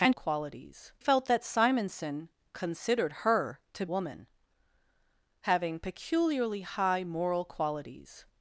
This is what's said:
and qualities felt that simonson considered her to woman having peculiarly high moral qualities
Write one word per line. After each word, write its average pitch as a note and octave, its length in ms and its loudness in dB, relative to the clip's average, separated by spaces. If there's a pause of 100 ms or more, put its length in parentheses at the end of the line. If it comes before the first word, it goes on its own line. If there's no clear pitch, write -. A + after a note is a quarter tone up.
and B3+ 140 6
qualities D3+ 880 -4
felt C4 300 2
that A#3+ 180 2
simonson F#3+ 800 0 (240)
considered F3 640 0 (100)
her E3+ 380 2 (100)
to F#3+ 160 -6
woman E3 380 -4 (1160)
having E3+ 400 2
peculiarly B3 800 0
high F#3 420 0
moral F3 400 0
qualities D3+ 840 -6 (140)